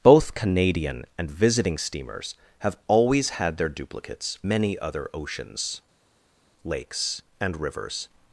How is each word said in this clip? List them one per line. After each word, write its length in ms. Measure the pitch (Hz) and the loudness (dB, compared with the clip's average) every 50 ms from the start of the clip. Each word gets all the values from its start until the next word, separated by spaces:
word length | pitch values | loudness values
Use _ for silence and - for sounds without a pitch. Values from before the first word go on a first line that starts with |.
| _ | _
Both 300 | 120 143 156 - - - | 10 10 10 8 0 -6
Canadian 720 | - 117 98 90 92 92 92 85 85 76 69 64 62 - _ _ - | -2 0 2 4 4 4 4 2 0 -2 -4 -6 -8 -14 _ _ -8
and 100 | 87 76 | -8 -8
visiting 480 | 73 80 107 117 117 120 98 95 80 | 0 2 4 4 4 2 0 0 -2
steamers 560 | 73 - - - 71 65 57 52 - - - - _ _ _ _ _ | -4 -6 -8 -8 -8 -10 -10 -12 -12 -12 -14 -14 _ _ _ _ _
have 160 | - 104 95 _ _ | -4 -4 -4 _ _
always 420 | - 104 113 120 123 139 139 131 - | 4 4 6 6 6 2 0 0 -2
had 260 | - - 90 82 80 | -4 -2 -2 -2 0
their 120 | 85 82 80 | -2 -4 -4
duplicates 680 | 71 - 67 - - - - - - _ - - - - - | -2 -8 -12 -10 -12 -14 -12 -12 -12 _ -10 -10 -10 -8 -4
many 320 | 95 107 107 107 101 98 - | -2 0 0 0 0 -2 -4
other 300 | - 80 76 76 69 - | -6 -6 -6 -6 -8 -8
oceans, 680 | - 78 73 - - - 60 50 53 - - - - - _ _ _ _ _ _ _ _ _ _ _ _ _ _ _ _ _ | -8 -10 -8 -8 -10 -10 -12 -12 -10 -10 -8 -8 -8 -12 _ _ _ _ _ _ _ _ _ _ _ _ _ _ _ _ _
lakes, 580 | 80 76 65 - _ - - - - - - _ _ _ _ | -8 -8 -8 -8 _ -8 -6 -6 -6 -6 -10 _ _ _ _
and 180 | 101 95 85 80 | -4 -4 -4 -4
rivers. 500 | 76 69 - - 50 50 - - - _ _ _ _ _ | -6 -6 -6 -8 -10 -10 -10 -12 -12 _ _ _ _ _